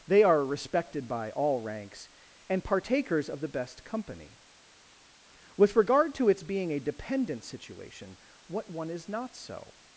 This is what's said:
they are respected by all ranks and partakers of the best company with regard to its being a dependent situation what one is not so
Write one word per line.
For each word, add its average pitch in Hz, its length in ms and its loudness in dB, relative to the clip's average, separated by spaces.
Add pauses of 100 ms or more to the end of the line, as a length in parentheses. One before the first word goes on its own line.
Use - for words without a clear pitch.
they 202 160 8
are 160 220 8
respected 143 640 -4
by 113 240 -4
all 139 280 0
ranks 107 480 -10 (400)
and 190 160 0
partakers 196 680 0
of 143 100 -8
the 151 80 -4
best 131 360 -6
company 98 560 -10 (1160)
with 202 200 6
regard 269 400 4
to 247 120 4
its 196 140 4
being 180 300 -4
a 143 80 -2
dependent 147 640 -4
situation 95 760 -16 (300)
what 190 240 -8
one 160 200 -8
is 170 180 -10
not 226 260 -8
so - 400 -14 (240)